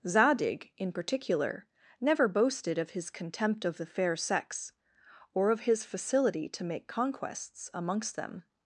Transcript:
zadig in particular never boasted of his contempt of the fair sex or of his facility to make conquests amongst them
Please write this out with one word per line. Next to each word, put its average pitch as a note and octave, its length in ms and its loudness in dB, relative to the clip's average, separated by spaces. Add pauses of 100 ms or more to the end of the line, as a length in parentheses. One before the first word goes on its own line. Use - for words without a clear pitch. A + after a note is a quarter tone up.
zadig F3+ 680 4
in F#3+ 140 -2
particular F3 760 -2 (320)
never D4 280 4
boasted F#3+ 520 2
of E3 120 -4
his F3 200 -6
contempt G#3+ 540 -2
of E3+ 120 -2
the E3 80 -6
fair F3 300 0
sex - 560 -4 (640)
or G3 180 4
of A3 100 0
his A3 240 2
facility G3 640 0
to - 140 -8
make E3+ 240 -6
conquests - 840 -4
amongst F3+ 440 -2
them - 280 -8 (220)